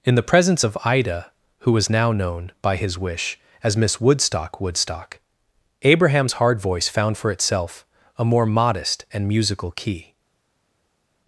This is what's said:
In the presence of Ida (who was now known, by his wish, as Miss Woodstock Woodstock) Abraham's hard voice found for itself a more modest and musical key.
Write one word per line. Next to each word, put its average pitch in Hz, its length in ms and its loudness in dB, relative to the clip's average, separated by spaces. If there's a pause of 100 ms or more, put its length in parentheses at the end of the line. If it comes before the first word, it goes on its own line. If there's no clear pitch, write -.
In 123 120 4
the 117 80 4
presence 175 420 2
of 107 220 -2
Ida 113 400 0 (380)
(who 120 100 2
was 107 160 2
now 113 240 2
known, 90 480 -4
by 98 160 0
his 90 200 -6
wish, 90 400 -8 (240)
as 107 140 0
Miss 110 240 0
Woodstock 113 640 0
Woodstock) 87 580 -6 (640)
Abraham's 143 580 4
hard 120 220 2
voice 92 260 -2
found 107 300 0
for 110 140 -2
itself - 540 -4 (320)
a 120 60 -2
more 117 220 4
modest 110 680 0
and 101 160 -4
musical 104 440 -2
key. - 440 -8 (1120)